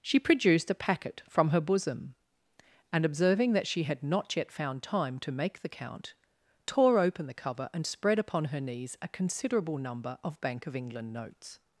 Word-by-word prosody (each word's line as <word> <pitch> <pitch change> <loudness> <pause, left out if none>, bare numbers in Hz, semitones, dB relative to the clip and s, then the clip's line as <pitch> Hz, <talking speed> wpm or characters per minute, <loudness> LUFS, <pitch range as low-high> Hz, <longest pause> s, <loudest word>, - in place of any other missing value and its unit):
She 275 - +4
produced 200 - +5
a 195 - +1
packet 190 -1 -2
from 160 -1 +4
her 170 +2 +4
bosom; 185 -5 -1 0.8
and 165 -1 +3
observing 185 +10 +4
that 195 - +2
she 170 - 0
had 150 -1 -4
not 180 +8 -1
yet 165 - -2
found 135 -4 -5
time 155 -11 -2
to 145 - -6
make 165 +9 -3
the - - -6
count, 445 - -12 0.5
tore 255 -5 +6
open 175 -3 +1
the 130 - -11
cover 130 +2 -6
and 165 -2 -4
spread 210 +5 +2
upon 170 -7 -1
her 145 0 -4
knees 125 -1 -7
a 185 - -6
considerable 185 - -1
number 125 -1 -7
of 165 -2 -7
Bank 125 +2 -5
of 150 - -8
England 120 -3 -8
notes. 115 -1 -12
165 Hz, 190 wpm, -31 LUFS, 130-195 Hz, 0.8 s, tore